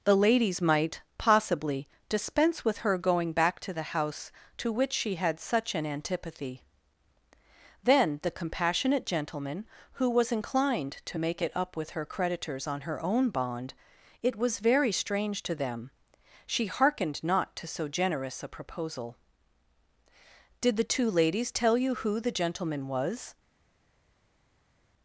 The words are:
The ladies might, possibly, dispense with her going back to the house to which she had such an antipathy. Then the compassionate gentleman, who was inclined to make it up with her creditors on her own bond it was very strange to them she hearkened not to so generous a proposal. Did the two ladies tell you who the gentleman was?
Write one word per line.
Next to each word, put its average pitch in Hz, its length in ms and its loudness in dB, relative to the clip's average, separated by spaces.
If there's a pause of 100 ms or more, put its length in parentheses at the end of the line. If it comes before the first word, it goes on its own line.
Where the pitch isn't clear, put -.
The 202 140 8
ladies 208 440 4
might, 160 420 2 (160)
possibly, 156 680 2 (220)
dispense 294 560 0
with 214 140 0
her 196 180 0
going 175 360 0
back 165 280 2
to 190 120 -8
the 160 200 -8
house 151 380 -4 (260)
to 233 140 -4
which 262 220 0
she 202 220 -2
had 165 240 -2
such - 360 -2
an 156 100 -2
antipathy. 147 800 -6 (1200)
Then 214 400 4
the 175 80 0
compassionate 175 760 -2
gentleman, 151 600 -4 (260)
who 254 160 0
was 240 220 2
inclined 226 760 -2
to - 140 -6
make 165 260 -2
it - 120 0
up 180 220 -2
with 156 140 -6
her 151 140 -6
creditors 170 600 -4
on 143 160 -4
her 147 180 -6
own 226 300 2
bond 127 440 -2 (460)
it 254 140 0
was 220 240 0
very 247 320 4
strange 202 540 -2
to 170 100 -2
them 127 360 -4 (540)
she - 220 -2
hearkened 190 560 0
not 175 320 0
to - 140 -12
so 156 180 -4
generous 143 560 -2
a 139 60 -10
proposal. 135 680 -8 (1400)
Did 240 160 2
the 220 140 0
two 240 180 2
ladies 175 440 2
tell 233 240 4
you 254 200 2
who 220 240 0
the 240 120 -2
gentleman 160 560 -2
was? 139 460 -2 (1700)